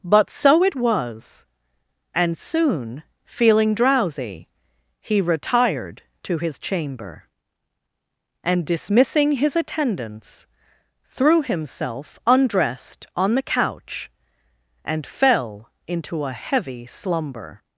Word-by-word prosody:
But 210 +4 +5
so 295 +5 +6
it 385 -3 +2
was, 195 - -3 0.7
and 170 -1 +1
soon, 155 - -1 0.2
feeling 220 -2 +3
drowsy, 165 - 0 0.5
he 210 -2 0
retired 170 - 0 0.2
to 170 -3 -2
his 165 -3 -4
chamber, 135 - -6 1.2
and 180 -1 +1
dismissing 255 - +3
his 290 +3 0
attendants, 195 - -3 0.6
threw 310 +4 +3
himself, 150 - -5
undressed, 230 - +2
on 195 +5 +2
the 265 - +1
couch, - - -2 0.8
and 155 -2 -3
fell 120 - +1 0.2
into 170 -2 -4
a 135 -2 -4
heavy 120 +1 -4
slumber. 155 - -6
175 Hz, 100 wpm, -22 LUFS, -, 1.2 s, so